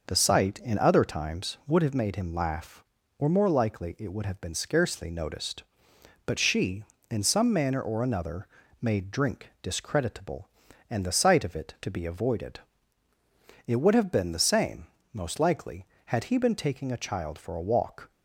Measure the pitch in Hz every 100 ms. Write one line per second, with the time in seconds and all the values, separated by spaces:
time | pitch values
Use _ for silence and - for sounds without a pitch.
0 | - 104 - 190 98 - 127 107 147 180
1 | 113 78 76 85 - - - 170 151 135
2 | 107 95 90 85 82 78 - - _ _
3 | _ _ 147 190 208 143 110 - 87 -
4 | 104 101 101 95 87 80 - 156 175 -
5 | 85 85 78 - - - _ _ _ _
6 | - _ - 117 - 226 123 98 - _
7 | _ 110 98 202 240 196 135 131 - 110
8 | 127 101 80 85 - - _ _ 120 104
9 | 95 127 139 - - _ - - - 147
10 | 123 - - 69 - _ _ - _ 110
11 | 90 - - - - 80 - - - 87
12 | 85 90 120 104 67 - _ _ _ _
13 | _ _ _ _ - - - 120 170 233
14 | 196 110 87 80 - 220 143 - - _
15 | _ 113 87 - 165 170 - 82 - _
16 | - 117 - 254 247 214 147 131 135 123
17 | - 98 78 78 - 85 87 117 85 -
18 | - _